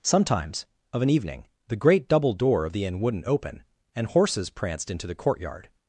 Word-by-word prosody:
Sometimes, 170 - +2 0.3
of 120 - -2
an 135 - +4
evening, 80 - 0 0.2
the 115 - -2
great 165 - +5
double 150 -6 +4
door 100 -7 +2
of 80 +1 -6
the 100 -1 -3
inn 90 -1 -5
wouldn't 115 -4 -2
open, 140 +3 -2 0.3
and 115 -1 -3
horses 170 - +2
pranced - - -6
into - - -7
the - - -7
courtyard. - - -4
120 Hz, 195 wpm, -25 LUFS, 95-155 Hz, 0.3 s, great